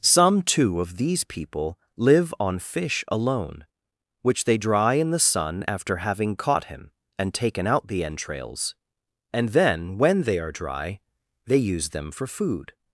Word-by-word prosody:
Some 185 +3 +8
too 130 - +3
of 90 0 -7
these 170 - 0
people 80 +1 -7 0.2
live 150 +8 +5
on 95 -2 -1
fish 90 - -3
alone, 115 -9 -3 0.6
which 125 0 +2
they 115 -2 +4
dry 110 +2 +3
in 160 +2 +1
the 170 - 0
sun 85 - +3
after 95 -3 -3
having 105 +2 -2
caught - - 0
him - - -17 0.3
and 95 -1 -3
taken 110 -6 -2
out 145 +2 +1
the 95 -6 -3
entrails, 75 -2 -6 0.6
and 120 0 0
then 90 -1 +2
when 180 +7 +4
they - - 0
are 80 -2 -7
dry, 80 +9 -7 0.5
they 135 +3 +4
use 90 - -1
them 75 0 -8
for - - -6
food. - - -5
105 Hz, 160 wpm, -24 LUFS, 85-130 Hz, 0.6 s, Some